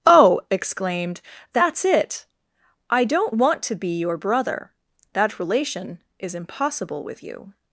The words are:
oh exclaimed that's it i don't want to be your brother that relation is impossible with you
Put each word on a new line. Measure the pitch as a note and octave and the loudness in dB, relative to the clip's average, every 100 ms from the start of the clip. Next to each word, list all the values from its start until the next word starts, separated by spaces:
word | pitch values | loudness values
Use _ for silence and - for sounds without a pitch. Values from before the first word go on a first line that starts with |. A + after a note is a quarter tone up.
oh | - E4+ G#3 F3+ _ | 8 8 8 6 _
exclaimed | F#3+ - - F#3+ F3 F3 F3 - - - | -4 -4 -6 -6 -4 -6 -8 -14 -20 -4
that's | B3 E4+ - | 0 0 2
it | F#4 C4 - - _ _ _ _ _ _ _ | 2 2 0 -8 _ _ _ _ _ _ _
i | B3 | 0
don't | A#3+ E4 G#4+ | 2 0 0
want | A3+ C4 - | 2 2 0
to | - | -4
be | G3+ F#3 E3+ | -6 -4 -4
your | E3+ | -4
brother | E3+ G3 B3 A#3+ - - _ _ _ _ | -4 -2 -2 -2 -8 -12 _ _ _ _
that | F#3+ G#3+ - | -2 -2 -2
relation | F3 A#3 D4 F3+ D3 E3+ _ _ | -2 -2 -2 -8 -10 -14 _ _
is | F#3 | -10
impossible | F3 E3+ - C#4+ - E3+ D3 | -10 -12 -4 -4 -4 -8 -8
with | - - | -8 -12
you | - - G3 _ _ | -12 -14 -16 _ _